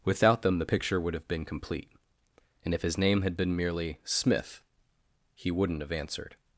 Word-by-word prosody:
Without 110 +4 +6
them 95 -4 +3
the 80 - -1
picture 90 +2 +1
would 85 0 -2
have 80 -1 -8
been 80 -2 -3
complete; - - -7 0.7
and 85 +1 0
if 85 - -3
his 85 +2 0
name 95 0 +5
had 90 -3 -1
been 90 -1 +1
merely 85 -3 -2
Smith, - - +1 0.7
he 90 - -4
wouldn't 85 -3 0
have 75 - -7
answered. - - -5
85 Hz, 180 wpm, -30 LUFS, 85-95 Hz, 0.7 s, Without